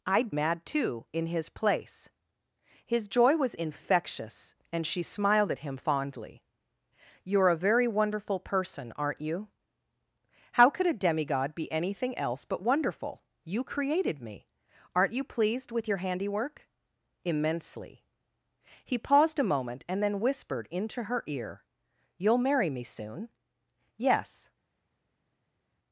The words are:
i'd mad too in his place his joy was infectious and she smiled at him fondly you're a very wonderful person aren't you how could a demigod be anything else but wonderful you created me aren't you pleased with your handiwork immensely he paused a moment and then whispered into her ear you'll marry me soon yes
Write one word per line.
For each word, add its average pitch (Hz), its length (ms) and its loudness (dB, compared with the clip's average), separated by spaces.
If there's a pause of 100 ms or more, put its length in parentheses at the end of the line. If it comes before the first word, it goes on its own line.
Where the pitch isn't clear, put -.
i'd 208 260 2
mad 160 360 0
too 143 480 -2
in 165 140 -2
his 165 220 -2
place - 640 -2 (720)
his 226 240 0
joy 247 260 6
was 285 200 0
infectious - 1000 -2 (160)
and 165 160 -2
she 180 160 -2
smiled 202 480 2
at 135 120 -4
him 139 140 -6
fondly 135 680 -4 (840)
you're 190 260 4
a 165 140 2
very 240 240 4
wonderful 208 520 0
person 165 540 -2
aren't 147 280 -4
you 170 260 -4 (1040)
how 254 160 8
could 359 160 -2
a 330 80 2
demigod 156 600 0
be - 180 -6
anything 196 460 -2
else 135 260 -4
but - 180 -6
wonderful 240 600 -2 (200)
you 208 200 -4
created 277 560 -2
me 110 280 -12 (460)
aren't 185 180 4
you 254 120 -4
pleased 226 480 -2
with 226 160 -2
your 202 100 0
handiwork 196 680 -4 (560)
immensely 156 800 -4 (800)
he 247 140 -4
paused 294 400 4
a 226 140 2
moment 127 360 -2
and 196 140 -2
then 208 180 0
whispered 190 520 -2
into 208 320 -4
her 233 220 -4
ear 113 400 -6 (520)
you'll 214 200 4
marry 247 320 2
me 131 120 -4
soon 120 480 -8 (680)
yes - 520 0 (1400)